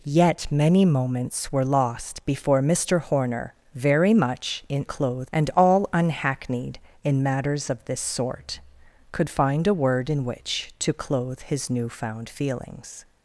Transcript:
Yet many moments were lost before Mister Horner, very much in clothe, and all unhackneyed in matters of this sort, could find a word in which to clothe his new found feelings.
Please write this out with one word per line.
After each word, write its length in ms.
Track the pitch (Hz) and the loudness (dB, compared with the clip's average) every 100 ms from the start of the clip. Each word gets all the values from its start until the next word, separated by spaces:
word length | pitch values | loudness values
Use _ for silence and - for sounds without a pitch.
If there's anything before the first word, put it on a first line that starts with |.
Yet 440 | 143 151 175 151 - | 2 4 4 2 -2
many 340 | 143 151 185 | 2 4 6
moments 680 | 190 139 127 123 127 - - | 4 2 0 -2 -4 -6 -4
were 140 | 139 | -2
lost 600 | 131 139 123 117 - - | 2 2 2 -2 -12 -8
before 340 | - 139 - 135 | -6 -2 2 2
Mister 380 | 143 170 - 180 | 4 0 2 0
Horner, 560 | - 143 127 120 - _ _ | 2 0 0 -4 -8 _ _
very 400 | 131 143 143 185 | -2 2 4 6
much 480 | 226 127 127 - - - | 4 4 -2 -8 -10 -4
in 200 | 139 | -6
clothe, 480 | - - 135 127 131 | -4 -2 -2 -2 -4
and 180 | 160 151 - | 0 2 4
all 320 | 185 190 202 | 6 4 2
unhackneyed 880 | 170 170 147 139 135 - 123 135 - - - | 0 0 0 -2 -4 -6 -6 -6 -12 -20 -6
in 180 | 143 135 | 0 2
matters 480 | 135 135 143 143 - | 2 0 -2 -4 -4
of 160 | 123 - | -6 -6
this 140 | 131 | -6
sort, 600 | - - 123 - - - - - - _ - | -4 -4 -4 -4 -12 -14 -14 -20 -20 _ -10
could 180 | - 160 | -2 -2
find 380 | - 139 143 180 | 2 2 2 0
a 80 | |
word 340 | 190 131 127 131 | 2 2 2 0
in 160 | 147 | -2
which 460 | 123 - - - - - | -2 -6 -8 -8 -8 -6
to 140 | - | -4
clothe 480 | - - 139 127 127 | -4 -2 -2 -2 -8
his 280 | - 143 - | -6 -6 -2
new 200 | 123 117 | -4 -4
found 400 | - 113 110 117 | -6 -10 -8 -12
feelings. 760 | - 143 123 - - - - - _ | -6 -4 -4 -10 -16 -16 -20 -20 _